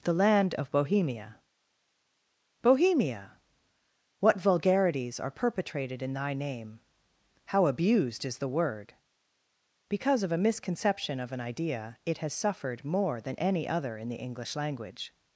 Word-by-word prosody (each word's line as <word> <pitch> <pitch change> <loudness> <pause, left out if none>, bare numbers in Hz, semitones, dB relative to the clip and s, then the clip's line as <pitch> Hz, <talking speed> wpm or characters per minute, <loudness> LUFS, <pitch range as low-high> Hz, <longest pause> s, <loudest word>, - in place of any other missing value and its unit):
The 170 - +2
Land 200 0 +5
of 140 - -5
Bohemia 140 - +1 1.3
Bohemia! 245 - +4 0.9
What 205 -1 +5
vulgarities 180 -9 +3
are 135 - -4
perpetrated 140 - -3
in 130 0 -4
thy 140 +1 -3
name! 120 -6 -7 0.7
How 195 -3 +4
abused 145 - +2
is 130 -2 -5
the 140 - -2
word! 130 -8 -2 0.9
Because 255 +3 +1
of 185 - -2
a 165 - +1
misconception 200 - 0
of 125 0 -7
an 130 - -6
idea 120 -2 -5
it 165 -1 -2
has 155 -2 -5
suffered 140 - -2
more 165 - -1
than 130 +3 -6
any 180 -2 0
other 140 -8 -2
in 110 +2 -8
the 120 - -5
English 120 -1 -7
language. 145 -7 -6
150 Hz, 135 wpm, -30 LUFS, 125-190 Hz, 1.3 s, Land